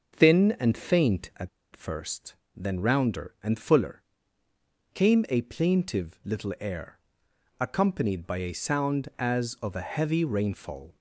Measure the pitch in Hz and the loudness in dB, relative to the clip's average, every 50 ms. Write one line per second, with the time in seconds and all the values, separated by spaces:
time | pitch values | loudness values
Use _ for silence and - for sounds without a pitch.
0 | _ _ _ - 160 160 165 180 196 208 214 - 131 117 113 - - - 180 175 | _ _ _ 6 8 8 8 8 4 4 2 2 2 0 0 0 -2 0 2 2
1 | 160 120 98 87 - - _ - 92 95 _ _ _ _ - _ - - 80 78 | 4 2 2 0 -4 -12 _ -12 -12 -12 _ _ _ _ -20 _ -8 -8 -8 -8
2 | 87 - - - _ - - _ _ _ _ - 90 98 95 90 92 113 131 139 | -8 -10 -12 -12 _ -20 -20 _ _ _ _ -8 -6 -4 -4 0 0 0 2 2
3 | 131 117 90 - - - _ _ - 107 113 - - - 160 135 92 67 - _ | 0 0 -2 -4 -10 -12 _ _ -4 -4 -4 -4 4 4 4 4 4 0 -8 _
4 | _ _ _ _ _ _ _ _ _ _ _ _ _ _ _ _ _ _ _ - | _ _ _ _ _ _ _ _ _ _ _ _ _ _ _ _ _ _ _ 2
5 | 190 214 233 226 214 - 135 120 117 - - - 160 180 185 185 175 - - 98 | 4 4 6 4 4 2 0 -2 -2 -4 -4 0 2 2 2 2 0 0 -2 -4
6 | 87 82 - _ _ 101 107 101 - 101 90 - 101 101 92 82 - - - _ | -4 -4 -12 _ _ -6 -6 -4 -4 -6 -6 -6 -6 -6 -6 -6 -10 -12 -18 _
7 | _ _ _ _ _ _ _ _ _ _ _ _ 127 - - - 202 196 185 - | _ _ _ _ _ _ _ _ _ _ _ _ -6 -4 0 0 0 0 0 0
8 | 127 104 95 85 85 - 92 92 92 90 85 - - - 147 143 139 143 143 143 | -2 -2 -2 -4 -6 -6 -6 -4 -4 -6 -6 -8 -4 -2 -2 0 0 -2 -2 -2
9 | 127 - _ - 135 120 123 123 120 117 - _ - 104 95 92 92 - - - | -4 -8 _ -6 -4 -2 -2 -2 -4 -6 -8 _ -10 -8 -6 -8 -8 -6 -4 -4
10 | 160 151 160 165 170 143 107 101 104 101 95 - - - 73 69 69 80 _ _ | -2 0 0 -2 0 0 0 0 0 -2 -4 -6 -10 -12 -12 -12 -14 -18 _ _